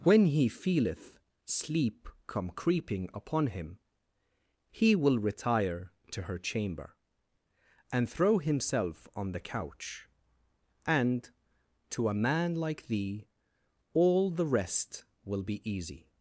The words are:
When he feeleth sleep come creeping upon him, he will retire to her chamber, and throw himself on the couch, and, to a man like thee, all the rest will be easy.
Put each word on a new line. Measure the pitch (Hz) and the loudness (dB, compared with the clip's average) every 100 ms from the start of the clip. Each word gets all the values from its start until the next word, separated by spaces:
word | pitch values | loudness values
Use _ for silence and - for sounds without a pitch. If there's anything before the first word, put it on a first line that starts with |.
When | 175 220 | 8 8
he | 185 147 120 | 6 4 2
feeleth | - 185 170 101 - - - _ _ | 2 0 2 2 -2 -14 -20 _ _
sleep | - - - 160 123 - - - | -8 -8 -2 0 0 -2 -18 -16
come | - 107 90 | -8 -6 -6
creeping | - 165 175 - 98 92 | -4 0 0 -2 -6 -4
upon | - - 156 143 | -10 -4 0 0
him, | 92 80 92 _ _ _ _ _ _ _ _ _ | -2 -10 -14 _ _ _ _ _ _ _ _ _
he | - 220 | 2 4
will | 202 139 123 | 6 4 2
retire | 104 - 123 117 95 87 92 _ - | 0 -2 0 2 0 -2 -10 _ -12
to | - | -10
her | 90 87 | -6 -6
chamber, | - 113 104 80 - _ _ _ _ _ _ _ _ _ _ | -4 -2 -2 -4 -10 _ _ _ _ _ _ _ _ _ _
and | 127 | -2
throw | 120 - 190 214 | -2 2 2 4
himself | 147 143 - 127 90 80 - | 2 -2 0 -2 -2 -6 -12
on | - 98 | -6 -6
the | 87 | -6
couch, | - 117 76 - - - - _ _ _ _ _ _ _ | -6 -8 -8 -10 -14 -14 -18 _ _ _ _ _ _ _
and, | - 156 123 123 - _ _ _ _ _ _ | 0 2 2 0 -6 _ _ _ _ _ _
to | - 110 | -2 0
a | |
man | 104 117 160 175 | 2 0 0 -2
like | 165 160 151 - | -2 -4 -6 -4
thee, | 110 98 104 - _ _ _ _ _ _ | -4 -2 -8 -12 _ _ _ _ _ _
all | 160 180 180 196 | 2 4 4 0
the | 165 | 0
rest | 160 120 90 - - - _ _ | 0 0 0 -6 -8 -14 _ _
will | 98 101 | -6 -4
be | 98 104 110 | -2 -4 -4
easy. | 98 82 76 _ _ | -6 -6 -14 _ _